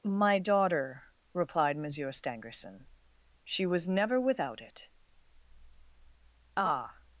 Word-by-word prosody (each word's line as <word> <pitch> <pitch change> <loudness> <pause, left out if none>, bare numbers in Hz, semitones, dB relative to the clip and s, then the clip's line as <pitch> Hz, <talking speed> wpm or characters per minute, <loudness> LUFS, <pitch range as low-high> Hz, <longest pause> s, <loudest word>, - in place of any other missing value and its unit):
"My 205 -1 +4
daughter," 185 -9 +2 0.3
replied 160 -4 +1
Monsieur 145 -2 -4
Stangerson, 115 -6 -2 0.6
"she 190 - 0
was 180 -1 +2
never 210 +7 +2
without 260 0 -1
it. - - -15 1.7
"Ah! - - 0
175 Hz, 90 wpm, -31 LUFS, 135-200 Hz, 1.7 s, My